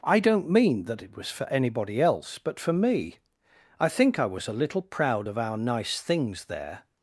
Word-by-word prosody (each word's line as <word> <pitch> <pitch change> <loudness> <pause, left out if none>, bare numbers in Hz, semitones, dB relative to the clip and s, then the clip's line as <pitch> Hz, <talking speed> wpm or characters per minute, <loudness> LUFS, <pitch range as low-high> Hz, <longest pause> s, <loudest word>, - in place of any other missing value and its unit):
"I 210 - +5
don't 215 -5 +3
mean 220 +3 +5
that 115 -4 -7
it 95 - -18
was - - -8
for - - -6
anybody 120 -3 0
else, 170 0 +2
but 160 - -6
for 165 - 0
me. 225 +8 +1 0.6
I - - +3
think 255 -1 +4
I - - +3
was 95 -2 -6
a 110 - -5
little 150 - -1
proud 135 - -1
of 105 +1 -8
our 110 -2 -2
nice 115 -2 -2
things 130 - -2
there." - - -10
135 Hz, 205 wpm, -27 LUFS, -, 0.6 s, I